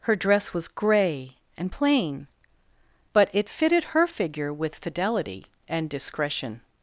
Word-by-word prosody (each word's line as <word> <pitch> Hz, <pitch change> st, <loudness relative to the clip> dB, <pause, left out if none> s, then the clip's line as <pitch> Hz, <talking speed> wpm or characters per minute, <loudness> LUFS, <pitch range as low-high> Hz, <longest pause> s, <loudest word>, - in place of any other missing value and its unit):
Her 220 Hz, -, +4 dB
dress 205 Hz, +1 st, +2 dB
was 170 Hz, -2 st, -4 dB
grey 180 Hz, -12 st, +1 dB, 0.2 s
and 180 Hz, +3 st, -5 dB
plain, 185 Hz, -, 0 dB, 0.8 s
but 205 Hz, -2 st, +6 dB
it 205 Hz, +1 st, 0 dB
fitted 335 Hz, +1 st, +3 dB
her 320 Hz, +2 st, +3 dB
figure 150 Hz, -, -4 dB
with 155 Hz, +1 st, -5 dB
fidelity 175 Hz, -, -3 dB, 0.2 s
and 165 Hz, -1 st, -3 dB
discretion. 140 Hz, -4 st, -4 dB
175 Hz, 130 wpm, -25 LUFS, 145-215 Hz, 0.8 s, but